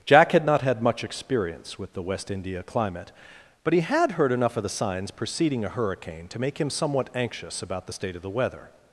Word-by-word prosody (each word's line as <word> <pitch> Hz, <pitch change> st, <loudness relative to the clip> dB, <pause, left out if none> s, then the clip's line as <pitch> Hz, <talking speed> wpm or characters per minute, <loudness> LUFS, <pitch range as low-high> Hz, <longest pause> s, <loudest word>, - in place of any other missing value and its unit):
Jack 165 Hz, -, +10 dB
had 170 Hz, -3 st, +6 dB
not 150 Hz, -1 st, +5 dB
had 130 Hz, -4 st, +1 dB
much 115 Hz, 0 st, +2 dB
experience 110 Hz, -, -4 dB
with 95 Hz, -2 st, -11 dB
the 95 Hz, -, -7 dB
West 95 Hz, +1 st, -5 dB
India 95 Hz, -2 st, -6 dB
climate; 95 Hz, -5 st, -3 dB, 0.5 s
but 160 Hz, -, +2 dB
he 175 Hz, -, +7 dB
had 315 Hz, -, +3 dB
heard 135 Hz, -, +3 dB
enough 120 Hz, -1 st, +1 dB
of 115 Hz, -, -1 dB
the 100 Hz, -, -3 dB
signs 95 Hz, +2 st, -3 dB
preceding 125 Hz, +1 st, -1 dB
a 100 Hz, -, -3 dB
hurricane 85 Hz, -1 st, -5 dB
to 110 Hz, -, -10 dB
make 135 Hz, +5 st, -3 dB
him 155 Hz, -3 st, 0 dB
somewhat 140 Hz, -3 st, 0 dB
anxious 125 Hz, -3 st, -4 dB
about 90 Hz, -1 st, -7 dB
the -, -, -8 dB
state 95 Hz, -3 st, -6 dB
of 90 Hz, -, -12 dB
the 95 Hz, -, -7 dB
weather. -, -, -3 dB
115 Hz, 220 wpm, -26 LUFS, 95-140 Hz, 0.5 s, Jack